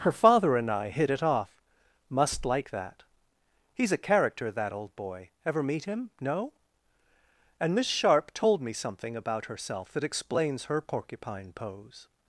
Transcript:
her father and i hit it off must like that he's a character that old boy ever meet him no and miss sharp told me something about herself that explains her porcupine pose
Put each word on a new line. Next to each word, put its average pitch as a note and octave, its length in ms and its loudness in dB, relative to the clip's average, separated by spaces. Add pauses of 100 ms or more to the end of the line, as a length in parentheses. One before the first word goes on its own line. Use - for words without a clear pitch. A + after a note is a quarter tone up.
her F3+ 100 4
father G3+ 460 6
and A#2 140 0
i G#2 180 -2
hit C#3 220 0
it C3+ 100 0
off C3+ 280 2 (600)
must C#3 340 0
like C3+ 280 -2
that F#2+ 320 -10 (680)
he's A#3+ 200 0
a D#3+ 80 2
character C3 520 2
that G#2 220 -4
old G2+ 240 -10
boy F#2 320 -10 (160)
ever D#3 180 0
meet C#3+ 220 -2
him A3+ 240 -6 (140)
no F3 320 -4 (1040)
and E3 140 2
miss B3+ 120 2
sharp - 460 4
told G#3+ 300 2
me A2+ 100 -6
something A2+ 420 -8
about A2 320 -4
herself G2+ 460 -8
that D3 100 -4
explains D3+ 600 -2
her D3+ 160 -2
porcupine G2+ 760 -8
pose G#2 540 -12 (220)